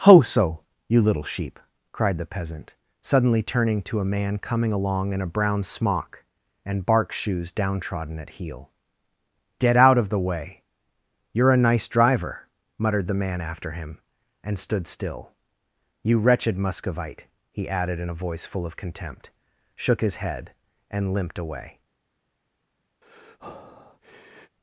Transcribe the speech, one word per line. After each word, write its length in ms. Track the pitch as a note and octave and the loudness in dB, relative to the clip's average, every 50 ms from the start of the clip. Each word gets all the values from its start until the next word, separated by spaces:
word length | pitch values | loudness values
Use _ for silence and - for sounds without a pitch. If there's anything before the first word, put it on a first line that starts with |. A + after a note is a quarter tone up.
| - | 12
Ho 160 | G3+ G3 E3+ | 12 10 10
so, 400 | B2 - - A#2+ F#2+ E2 E2 - _ _ _ _ _ | 10 6 2 2 0 0 -2 -8 _ _ _ _ _
you 120 | _ A2+ A#2+ | _ 2 4
little 220 | G#2 G#2+ F#2+ D2+ | 4 4 0 0
sheep!' 380 | C#2+ - - - D#2+ C2+ _ - _ _ _ _ _ _ | -4 -6 -6 -6 -8 -8 _ -16 _ _ _ _ _ _
cried 260 | - - A2+ G2+ F#2 | -4 -2 0 0 0
the 80 | D#2+ E2+ | -2 -6
peasant, 480 | - - G2 E2+ D#2+ D#2+ D#2 - - _ _ _ _ _ _ - | -8 -8 -8 -8 -8 -10 -12 -14 -18 _ _ _ _ _ _ -4
suddenly 400 | - - C3+ B2 B2 A#2 A2+ G#2+ | 0 2 2 4 4 2 0 -2
turning 400 | - - B2 A#2 A2+ A2 G#2 - | -2 -2 0 0 0 0 -2 -2
to 160 | - - G#2+ | -4 -4 -2
a 40 | G2 | -2
man 360 | G2 G2+ G2+ G2+ G2+ G2+ G2+ | -2 -2 -2 -2 -2 -4 -6
coming 340 | - - A#2+ A2+ A#2 A2+ G#2+ | -4 -4 -2 -2 0 0 0
along 400 | G2 G2 G2 F#2+ F#2 G2 G2 G2 | -2 -2 -2 -2 -2 -2 -2 -2
in 80 | G2 | -4
a 60 | F#2+ | -4
brown 340 | F2 E2 G#2+ G#2+ G#2 G#2 G2+ | -4 -2 0 0 0 0 -2
smock 640 | G2 - - - A2+ G#2+ F#2+ E2 - _ - - _ _ _ _ _ _ _ _ _ | -2 -4 -4 -2 0 0 0 0 -4 _ -18 -20 _ _ _ _ _ _ _ _ _
and 220 | G2+ G2+ G2 F#2 | -6 -6 -4 0
bark 240 | - A2 A2+ G#2 - | 2 2 2 2 -2
shoes 400 | - - - G#2+ F#2+ F2+ E2+ E2 | -6 -6 -4 -4 -2 -4 -4 -4
downtrodden 680 | _ - G2 F#2+ G2 F#2+ - - F#2+ E2 D#2+ D2+ D#2+ | _ -4 -2 -2 -2 -4 -6 -6 -8 -8 -8 -8 -8
at 140 | D#2+ D2+ - - - | -10 -10 -12 -12 -12
heel. 300 | F2+ D#2+ C2 B1 C#2 _ _ _ _ _ _ _ _ _ _ _ _ _ _ _ _ _ _ _ | -10 -10 -10 -12 -16 _ _ _ _ _ _ _ _ _ _ _ _ _ _ _ _ _ _ _
'Get 180 | B2+ A#2+ A#2+ | 2 4 6
out 220 | B2 B2+ C3 C3 B2 | 8 8 8 8 6
of 100 | G#2+ F#2+ | 2 0
the 80 | G#2 | -2
way!' 460 | G2 F#2 F2+ F2+ E2 D2 E2 - _ _ _ _ _ _ _ _ _ _ _ _ _ _ _ _ | -2 -2 -2 -4 -4 -6 -10 -14 _ _ _ _ _ _ _ _ _ _ _ _ _ _ _ _
'You're 180 | A2 B2+ C3 | 2 4 4
a 60 | C3 B2+ | 6 6
nice 280 | B2 A#2 A#2+ A2+ - | 4 4 2 2 0
driver!' 640 | - - A#2 A#2 B2 C3+ G#2 F2 C#2+ - - - _ _ _ _ _ _ - | 0 2 4 4 4 4 0 -2 -6 -10 -12 -18 _ _ _ _ _ _ -2
muttered 300 | G#2+ A2 G#2 G#2 F#2 F2+ | -2 0 0 0 0 0
the 60 | G2 | -2
man 280 | G2 G2 F#2+ F2+ F2+ | -2 -2 -2 -4 -4
after 300 | E2+ D#2+ E2 - - D#2+ | -6 -6 -8 -8 -8 -8
him, 280 | D#2 E2+ D#2+ D2+ D#2 - _ _ _ _ _ _ _ _ | -8 -8 -10 -10 -12 -16 _ _ _ _ _ _ _ _
and 160 | - G#2+ G#2 F#2+ | -6 -6 -6 -6
stood 280 | - - A2 G2 E2+ | -4 -4 -4 -4 -2
still. 460 | - - - G2+ F2 C2+ A#1+ - - _ _ _ _ _ _ _ _ _ _ _ _ _ _ | -6 -6 -6 -6 -8 -8 -10 -14 -18 _ _ _ _ _ _ _ _ _ _ _ _ _ _
'You 160 | _ A2 A#2 A2+ | _ 0 2 4
wretched 380 | G#2+ A#2+ B2 - - A#2 G2 | 4 4 2 4 2 -2 -2
Muscovite,' 680 | F#2+ G2 F#2+ F2+ - - G2+ E2 E2 E2 D#2 - - - _ _ _ _ _ | 0 -2 -2 -4 -4 -6 -6 -6 -6 -8 -10 -12 -16 -20 _ _ _ _ _
he 160 | _ - F#2+ - | _ -8 -6 -4
added 320 | F#2+ F#2 F2+ F2 F2 E2+ | -4 -4 -2 -4 -4 -4
in 100 | F2 | -6
a 60 | F2 E2+ | -6 -6
voice 320 | E2 F2+ F2 E2+ E2+ - | -6 -6 -6 -6 -6 -8
full 220 | - - F#2+ F2 | -8 -6 -6 -6
of 80 | E2 - | -6 -8
contempt, 560 | - - F2+ - - F#2+ D2+ C2 - - - _ _ _ _ _ _ _ _ _ | -10 -10 -10 -10 -10 -12 -12 -12 -16 -20 -20 _ _ _ _ _ _ _ _ _
shook 280 | - - - A#2 - | -6 -2 -2 0 0
his 160 | A#2 G#2 F#2 | 0 -2 -2
head 340 | - G2+ F2+ D2 B1 - - _ _ _ _ _ _ _ _ | -4 -6 -6 -6 -8 -10 -16 _ _ _ _ _ _ _ _
and 200 | G2+ G2+ G2+ F#2+ | -6 -4 -4 -2
limped 280 | F#2+ G2+ F#2 E2 - - | -2 -2 -4 -4 -6 -8
away. 400 | E2+ D#2 D2 B1 G#1+ - - _ _ _ _ _ _ _ _ _ _ _ _ _ _ _ _ _ _ _ _ _ _ _ _ _ _ _ - - - - - _ - - - - - - - - - - _ _ _ - - - - - - - - _ _ _ | -8 -8 -8 -10 -12 -16 -20 _ _ _ _ _ _ _ _ _ _ _ _ _ _ _ _ _ _ _ _ _ _ _ _ _ _ _ -20 -20 -20 -20 -20 _ -20 -20 -20 -20 -20 -20 -20 -20 -20 -20 _ _ _ -20 -20 -20 -20 -20 -20 -20 -20 _ _ _